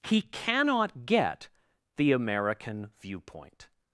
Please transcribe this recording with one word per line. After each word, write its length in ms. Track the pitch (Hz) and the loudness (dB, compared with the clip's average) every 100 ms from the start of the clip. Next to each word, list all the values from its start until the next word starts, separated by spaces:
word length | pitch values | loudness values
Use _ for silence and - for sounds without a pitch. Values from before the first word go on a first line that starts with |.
He 180 | - 220 | 2 0
cannot 840 | - - - 254 294 247 214 131 120 | 0 -6 -2 0 2 0 -2 -6 0
get 420 | 226 104 - - _ _ _ _ - | 2 2 -2 -14 _ _ _ _ 0
the 160 | 147 | 4
American 800 | 131 113 104 104 107 - 107 104 _ | 4 2 0 0 -2 -6 -8 -10 _
viewpoint. 720 | 95 95 - 80 71 _ - _ _ | -12 -12 -12 -20 -20 _ -20 _ _